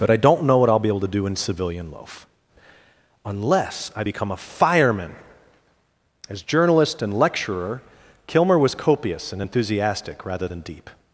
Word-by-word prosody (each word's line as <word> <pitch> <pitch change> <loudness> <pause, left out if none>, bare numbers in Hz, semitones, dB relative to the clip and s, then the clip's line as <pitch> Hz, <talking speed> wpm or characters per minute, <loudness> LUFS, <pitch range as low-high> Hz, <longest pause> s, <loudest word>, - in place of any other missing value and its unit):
But - - +1
I 110 - +6
don't 145 +7 +4
know 130 -2 +5
what 125 -1 +5
I'll 110 -1 +5
be 110 0 -1
able 100 -2 -1
to 100 - -2
do 100 0 -3
in 100 - -4
civilian 90 -4 -5
loaf 70 - -17 1.0
unless 105 - -2
I 110 - -4
become 105 -1 -5
a 95 - -6
fireman! 115 - +2 1.2
As 100 -1 -11
journalist 160 - +2
and 105 -2 -4
lecturer 110 +8 -1 0.5
Kilmer 175 +2 +4
was 135 -4 +2
copious 150 -2 -1
and 95 +2 -8
enthusiastic 105 0 -3
rather 90 -1 -6
than 90 -1 -8
deep. 80 - -16
105 Hz, 160 wpm, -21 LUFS, 95-130 Hz, 1.2 s, I